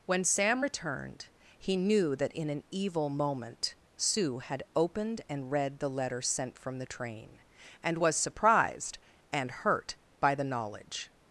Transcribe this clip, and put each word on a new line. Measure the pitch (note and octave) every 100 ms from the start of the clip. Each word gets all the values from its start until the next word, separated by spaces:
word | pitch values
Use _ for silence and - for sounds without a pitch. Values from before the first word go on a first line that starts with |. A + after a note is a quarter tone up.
When | - F#3
Sam | F3+ - G3+ B3+
returned | C#4+ - E3 B2 F#2+ - - _ - -
he | - F#3+
knew | F#3+ G#3+ E3 C3+
that | C#3
in | - D3+
an | D3 -
evil | F#3+ G3 E3 D3
moment | C#3+ C#3+ C3+ A#2 A#2 - - _ -
Sue | - - D#3+ B2
had | - C#3 - -
opened | E3+ G#3+ A3 A3+ -
and | C#3+ B2+
read | C#3+ C#3 C#3
the | C#3+
letter | C3+ B2+ B2
sent | - - B2+ -
from | C3+ C3
the | B2+
train | - B2 A2 B2+ - - - - -
and | E3 E3
was | E3+ D3+
surprised | - - G#3+ G#3+ C3+ - - - - - _
and | D3 B2+
hurt | - G#3+ E3+ - - _ _
by | C#3+
the | C#3+
knowledge. | C#3 B2 G#2+ G#2 - - - _ _